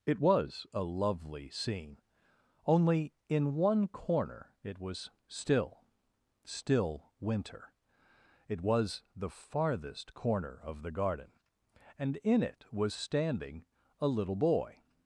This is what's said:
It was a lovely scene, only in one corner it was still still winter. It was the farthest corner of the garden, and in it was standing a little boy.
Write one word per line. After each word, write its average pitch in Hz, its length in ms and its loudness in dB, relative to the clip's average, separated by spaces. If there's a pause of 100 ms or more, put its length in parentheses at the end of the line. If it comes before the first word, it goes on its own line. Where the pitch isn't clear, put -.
It 143 140 2
was 143 540 2
a 104 80 -2
lovely 85 680 -2
scene, 80 480 -6 (640)
only 165 480 4 (160)
in 147 260 2
one 202 320 4
corner 90 760 -2
it 95 160 -8
was 92 320 -8 (160)
still - 540 0 (640)
still 90 760 -2
winter. - 520 -4 (800)
It 95 120 -4
was 107 420 2 (120)
the 92 140 -6
farthest 123 880 -4
corner 92 480 -2
of 78 180 -8
the 82 100 -8
garden, 87 420 -2 (680)
and 139 240 -2
in 220 180 4
it - 300 -4
was 104 240 0
standing 92 680 -2 (360)
a 147 80 0
little 104 280 0
boy. 117 460 0 (240)